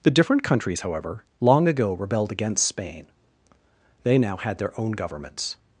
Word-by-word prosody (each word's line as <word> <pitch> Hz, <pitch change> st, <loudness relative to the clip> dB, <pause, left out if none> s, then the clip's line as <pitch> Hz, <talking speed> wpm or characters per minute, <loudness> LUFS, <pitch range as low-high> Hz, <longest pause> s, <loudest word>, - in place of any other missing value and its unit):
The 160 Hz, -, +6 dB
different 165 Hz, -, +5 dB
countries, 110 Hz, -, 0 dB
however, 85 Hz, +3 st, -7 dB
long 130 Hz, +7 st, +6 dB
ago 125 Hz, -, +2 dB
rebelled 105 Hz, +3 st, -2 dB
against 110 Hz, -1 st, +1 dB
Spain. -, -, -5 dB, 1.0 s
They 125 Hz, +2 st, +4 dB
now 105 Hz, -7 st, +1 dB
had -, -, -5 dB
their -, -, -6 dB
own 110 Hz, -1 st, -2 dB
governments. 75 Hz, -7 st, -7 dB
110 Hz, 155 wpm, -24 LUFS, 95-130 Hz, 1.0 s, The